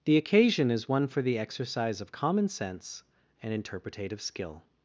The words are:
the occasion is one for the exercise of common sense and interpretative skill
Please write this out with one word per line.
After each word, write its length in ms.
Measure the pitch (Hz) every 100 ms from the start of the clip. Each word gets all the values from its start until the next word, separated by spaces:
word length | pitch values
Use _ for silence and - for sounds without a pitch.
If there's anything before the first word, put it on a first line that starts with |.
the 120 | - 156
occasion 540 | 151 202 240 185 127
is 200 | 113 -
one 200 | 135 139
for 140 | 143
the 180 | 127 117
exercise 600 | 107 - 123 - 113 101
of 140 | 101
common 380 | - 147 202 202
sense 540 | - 98 92 - - _ _ _ _
and 120 | 113
interpretative 680 | 110 98 92 98 - 98 104
skill 440 | - - 87 78 _ _